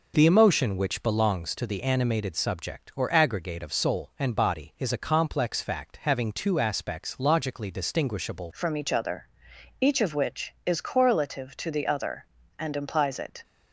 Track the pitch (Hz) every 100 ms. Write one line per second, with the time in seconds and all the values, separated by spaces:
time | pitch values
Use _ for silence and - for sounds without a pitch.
0 | _ 151 156 196 220 - 117 92 95 -
1 | 117 110 110 92 85 - 107 101 131 131
2 | 123 113 101 - 117 92 - - - -
3 | 131 165 151 101 87 85 78 - 151 98
4 | 76 _ 135 113 104 85 73 _ 127 123
5 | - 156 160 147 120 - - 147 - -
6 | - 127 113 - 202 170 113 101 - 80
7 | - - 139 160 139 - 104 90 - 165
8 | 139 101 - 90 85 - 170 151 147 123
9 | 87 90 - _ - - - _ 269 269
10 | 190 147 127 - - _ - 170 - 254
11 | 254 190 143 - 131 - 170 147 - 143
12 | 90 - - _ _ - 160 143 143 156
13 | 143 127 - - - _ _